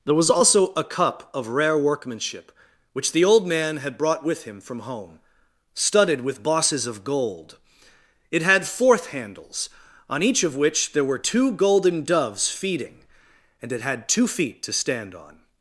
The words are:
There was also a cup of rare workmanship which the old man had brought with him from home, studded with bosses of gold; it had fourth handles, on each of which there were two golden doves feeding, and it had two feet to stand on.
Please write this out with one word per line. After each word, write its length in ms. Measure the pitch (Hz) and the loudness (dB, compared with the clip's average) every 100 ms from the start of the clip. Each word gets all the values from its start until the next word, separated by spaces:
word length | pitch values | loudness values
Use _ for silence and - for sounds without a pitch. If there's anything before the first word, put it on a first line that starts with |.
There 100 | - | 2
was 160 | 156 165 | 2 4
also 420 | 170 254 208 185 | 4 6 4 2
a 80 | 160 | 0
cup 460 | 151 - 165 - - | -6 0 0 -2 -10
of 140 | 139 113 | -10 -4
rare 300 | 127 156 156 | 0 2 2
workmanship 720 | 143 147 127 110 - 95 - _ _ _ _ | 0 -2 -6 -8 -10 -10 -20 _ _ _ _
which 180 | 131 - | -6 -2
the 140 | 160 | 2
old 220 | 180 220 180 | 6 6 4
man 300 | 165 156 151 | -2 -2 -4
had 200 | 139 120 | -8 -2
brought 280 | 156 160 | -2 0
with 200 | 156 165 | -2 -4
him 140 | 120 101 | -8 -16
from 200 | - 120 | -14 -12
home, 400 | 110 120 87 82 _ _ _ _ _ | -10 -12 -14 -20 _ _ _ _ _
studded 480 | - - 208 196 135 | -6 2 4 4 2
with 220 | 127 104 | -2 -4
bosses 440 | 104 160 156 147 117 | 0 2 2 -2 -6
of 160 | 104 | -8
gold; 540 | 104 143 120 87 80 - _ _ _ _ _ _ _ | -4 -2 -2 -4 -16 -20 _ _ _ _ _ _ _
it 100 | 165 | -2
had 240 | 165 190 | 2 2
fourth 420 | 165 - 254 226 - | 0 2 4 4 0
handles, 600 | 139 107 87 - - - - - - - | -12 -12 -16 -14 -10 -10 -14 -20 -20 -8
on 140 | 139 | 0
each 220 | 214 254 | 0 2
of 100 | 175 | -2
which 380 | 135 151 151 - | 2 0 0 -2
there 100 | 151 | -2
were 160 | 135 131 | 0 -2
two 340 | - 226 262 | 0 2 0
golden 520 | 180 196 202 180 170 | 2 4 4 4 0
doves 440 | 147 170 120 98 - | 0 0 0 -4 -6
feeding, 520 | - 190 165 107 - _ _ _ _ _ _ | -4 -4 -4 -6 -14 _ _ _ _ _ _
and 120 | 117 | -8
it 100 | 123 | -6
had 260 | 131 123 110 | -4 -6 -2
two 200 | - 247 | 0 0
feet 340 | - 135 - | 0 -4 -4
to 120 | - | -8
stand 420 | - - 123 101 | -4 -4 -4 -8
on. 240 | 87 76 80 _ _ | -14 -20 -20 _ _